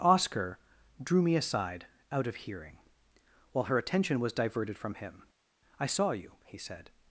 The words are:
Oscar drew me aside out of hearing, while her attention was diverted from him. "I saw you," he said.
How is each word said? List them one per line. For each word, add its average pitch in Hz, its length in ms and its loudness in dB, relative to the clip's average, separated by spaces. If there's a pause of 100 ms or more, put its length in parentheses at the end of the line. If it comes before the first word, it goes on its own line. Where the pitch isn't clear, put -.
Oscar 107 580 4 (420)
drew 175 200 4
me 170 140 4
aside 92 520 -2 (240)
out 135 160 0
of 110 80 -6
hearing, 78 440 -12 (720)
while 123 140 -2
her 127 120 2
attention 156 420 0
was 120 140 -2
diverted 110 440 -2
from 104 180 -6
him. - 320 -14 (520)
"I 143 60 -2
saw 190 260 0
you," 101 340 -8
he - 120 -16
said. - 340 -14 (180)